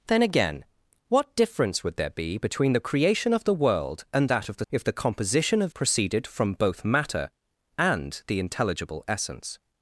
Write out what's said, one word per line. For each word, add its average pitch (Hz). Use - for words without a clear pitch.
Then 226
again, 107
what 269
difference 143
would -
there 76
be 82
between 131
the 120
creation 180
of 226
the 208
world 92
and 139
that 117
of 104
the -
if 123
the 110
composition 123
of 185
proceeded 110
from 101
both 98
matter 110
and 131
the 101
intelligible 87
essence -